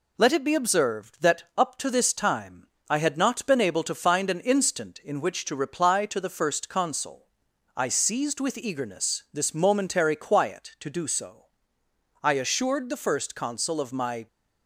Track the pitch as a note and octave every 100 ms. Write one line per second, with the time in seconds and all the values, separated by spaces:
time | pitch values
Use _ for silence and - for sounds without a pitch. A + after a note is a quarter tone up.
0 | _ - A#3 D#4 C4+ D#4 A#3+ F3+ C3 A2
1 | G2+ _ E3+ E3+ - - B3 - C4+ B3
2 | - - G#3 B2+ G2 F2+ _ _ _ D3+
3 | D#3+ D3 G#3 B3 - C4+ F#3+ D#3+ D#3+ D#3+
4 | F3+ F3+ F#3+ F3 B3 C#4 - - G2 -
5 | - C#3+ F3 - - C3+ C3+ - F3 F#3+
6 | G#3 G3+ F3+ - D#3 - - G3 E3+ C#3
7 | - C2 _ _ _ _ _ - B2+ -
8 | - A#3 D4 - C4+ A3+ A3 C#3+ A#2 F2+
9 | - - _ D3 C#3 D#3 F#3 G3+ F#3+ F#3
10 | D#3 D3+ - G3+ B2 F2+ - - D#3 E3+
11 | D3+ - F#2 A2 _ _ _ _ _ _
12 | _ _ D3 C#3 B2+ - B3+ C#4+ B3+ C#4+
13 | - D3 - - A#2+ A#2 - D#3+ C3 C3
14 | B2 A#2+ A2+ _ _ _